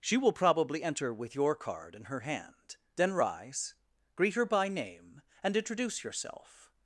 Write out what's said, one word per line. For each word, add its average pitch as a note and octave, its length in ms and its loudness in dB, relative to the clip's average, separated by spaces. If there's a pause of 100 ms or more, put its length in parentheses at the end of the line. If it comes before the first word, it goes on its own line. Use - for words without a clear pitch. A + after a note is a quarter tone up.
She - 160 2
will C4 160 6
probably D#3+ 500 4
enter C#3 300 -2
with A2+ 220 -8
your C#3+ 200 4
card E2+ 380 -8
in G#2+ 120 -16
her B2+ 160 -8
hand; - 560 -10 (180)
then F#3 180 4
rise, A2 640 0 (400)
greet F#3+ 180 2
her A#3+ 120 2
by G3 220 2
name, F#2+ 540 -8 (220)
and G3+ 120 0
introduce A3 480 -2
yourself. - 680 -12 (140)